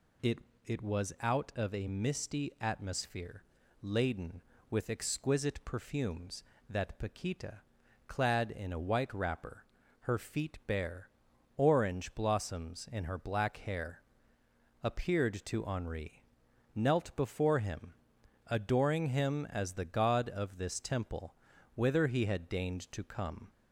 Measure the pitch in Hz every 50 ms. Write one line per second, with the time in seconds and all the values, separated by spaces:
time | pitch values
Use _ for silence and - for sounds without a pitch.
0 | _ _ _ _ - 120 117 - - _ _ _ _ - 113 - 107 104 104 101
1 | 101 98 - - - 117 123 143 - - - 127 110 98 101 101 95 95 95 98
2 | 107 135 143 - - - - 147 143 - - _ - 113 107 - 101 95 90 -
3 | - - - 92 87 87 - - - _ _ _ _ _ _ _ - 98 101 113
4 | 127 131 117 95 90 82 85 90 _ _ - - - _ 107 107 - - 113 -
5 | - - - - - 127 139 143 139 147 - - - - - 117 - - - 147
6 | 135 101 82 82 87 90 - - - - - - _ - 101 104 95 - - _
7 | 113 104 - - - 180 185 _ - - 104 107 _ _ _ _ _ _ _ _
8 | _ - - - 131 120 120 117 117 107 110 - 101 92 90 80 87 92 110 120
9 | 135 - - 98 95 85 85 - - - - - - _ _ _ _ _ _ _
10 | - - 123 110 - - - 151 151 156 - - _ - 104 98 90 82 85 90
11 | - _ _ _ _ _ _ _ _ _ _ - 139 151 156 131 110 95 90 90
12 | - - - - 110 107 107 101 - - 95 85 82 82 85 - - - 123 107
13 | 90 92 92 85 - 95 95 104 107 104 - - - 113 98 87 80 80 - -
14 | _ _ _ _ _ _ _ _ _ _ _ _ _ _ _ _ - 117 - -
15 | - - 180 170 135 113 98 98 _ - - 110 - - 95 92 87 82 82 80
16 | 78 - - - _ _ _ _ _ _ _ _ _ _ _ 104 110 131 156 175
17 | - - - - 139 - - - 151 151 156 135 107 98 80 - - 87 - _
18 | _ _ _ _ _ - _ _ _ - 120 113 101 - 127 123 139 143 156 165
19 | 165 139 123 139 139 139 143 147 147 - - 104 98 90 92 95 90 82 - 110
20 | 110 117 120 120 123 117 92 98 101 95 95 92 92 87 - - - - 135 123
21 | 110 _ - 82 90 87 _ _ _ - - - - _ _ 110 117 131 135 165
22 | 160 135 120 127 113 101 104 90 82 - 98 92 92 90 90 90 - _ - -
23 | 98 _ - - 98 80 80 - - - _ _ _ _